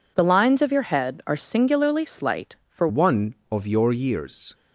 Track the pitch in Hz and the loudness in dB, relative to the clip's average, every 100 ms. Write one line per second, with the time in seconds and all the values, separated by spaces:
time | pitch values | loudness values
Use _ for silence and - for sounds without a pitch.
0 | _ - 175 185 240 269 285 277 - 143 | _ 0 4 4 4 2 2 0 0 -2
1 | 127 135 - 147 - 220 254 285 294 302 | -2 -8 -6 -6 -2 0 2 2 0 -2
2 | 311 - 131 82 - - _ _ 170 113 | -6 -6 -4 -4 -8 -20 _ _ -2 2
3 | 185 113 107 - _ 107 101 107 117 123 | 2 2 -2 -8 _ -6 -2 2 2 0
4 | 131 95 67 - - - _ | -2 -4 -6 -14 -16 -18 _